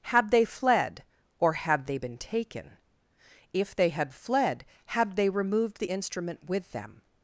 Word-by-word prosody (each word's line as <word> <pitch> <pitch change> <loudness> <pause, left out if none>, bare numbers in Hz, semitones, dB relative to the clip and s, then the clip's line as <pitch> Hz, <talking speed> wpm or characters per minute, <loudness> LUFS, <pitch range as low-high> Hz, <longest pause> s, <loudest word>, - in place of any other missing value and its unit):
Had 240 -3 +4
they 230 -2 +7
fled, 250 +2 +2 0.3
or 165 -2 +5
had 150 -4 +1
they 140 0 -3
been 125 -2 -7
taken? 225 - -6 0.8
If 195 +1 -1
they 180 -3 +4
had 150 -5 -3
fled, 265 - 0 0.2
had 230 -5 0
they 205 -1 +3
removed 200 +2 0
the - - -2
instrument 180 -2 -5
with 190 0 -3
them? - - -11
195 Hz, 155 wpm, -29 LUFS, 165-225 Hz, 0.8 s, they